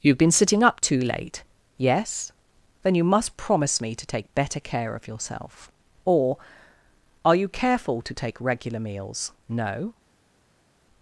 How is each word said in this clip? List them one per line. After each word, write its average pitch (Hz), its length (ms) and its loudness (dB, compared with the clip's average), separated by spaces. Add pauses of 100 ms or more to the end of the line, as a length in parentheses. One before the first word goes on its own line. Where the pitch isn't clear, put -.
You 147 80 6
have 131 60 4
been 165 140 6
sitting 208 320 4
up 240 160 4
too 139 200 2
late? - 440 -4 (340)
Yes? 131 540 0 (520)
Then 190 120 2
you 170 80 4
must 196 340 2
promise 156 420 0
me 113 160 -6
to - 100 -14
take - 280 -8
better 139 260 -2
care 113 360 -6
of 117 120 -14
yourself." - 640 -14 (340)
Or, 139 320 4 (880)
"Are 165 120 6
you 190 120 0
careful 214 540 -2
to - 120 -12
take - 280 -8
regular 120 380 -4
meals? 104 520 -8 (160)
No? 117 460 -6 (1080)